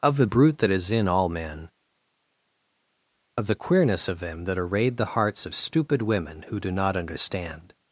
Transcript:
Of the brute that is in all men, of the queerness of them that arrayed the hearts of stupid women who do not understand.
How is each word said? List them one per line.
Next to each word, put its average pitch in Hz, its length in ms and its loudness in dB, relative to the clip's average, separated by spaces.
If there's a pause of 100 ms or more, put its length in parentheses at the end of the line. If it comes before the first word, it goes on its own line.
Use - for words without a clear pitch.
Of 143 140 2
the 135 80 6
brute 131 360 4
that 101 120 2
is 92 200 0
in 110 180 2
all 92 180 4
men, 80 400 -8 (1700)
of 110 80 -2
the 107 80 -2
queerness 143 560 2
of 87 100 -4
them 85 260 -8
that 92 120 -2
arrayed 101 400 0
the 110 160 -2
hearts 107 320 0
of - 80 -10
stupid 147 480 -2
women 90 480 -2
who 104 100 -4
do 95 120 -4
not 95 260 0
understand. 85 800 -6 (160)